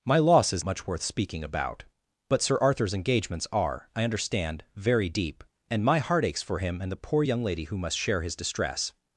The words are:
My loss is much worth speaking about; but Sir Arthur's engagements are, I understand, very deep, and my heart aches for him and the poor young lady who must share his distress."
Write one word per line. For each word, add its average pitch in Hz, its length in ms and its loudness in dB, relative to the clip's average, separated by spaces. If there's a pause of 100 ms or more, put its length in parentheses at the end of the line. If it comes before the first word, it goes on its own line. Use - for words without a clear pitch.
My 131 140 4
loss 160 340 8
is 82 140 -2
much 95 220 -4
worth 87 160 -4
speaking 90 400 -4
about; 71 400 -4 (440)
but 135 140 2
Sir - 160 0
Arthur's 123 380 2
engagements 98 580 0
are, 76 420 -2
I 110 80 -2
understand, 92 640 -4 (100)
very 104 360 2
deep, 80 320 -2 (260)
and 110 160 0
my 151 140 4
heart 160 260 0
aches - 160 -4
for 90 160 -4
him 87 240 -2
and 92 100 -4
the 95 60 -6
poor 151 260 -2
young 123 220 0
lady 85 220 -2
who 101 120 -6
must 87 220 -4
share 95 240 0
his 85 140 -6
distress." - 560 -4 (240)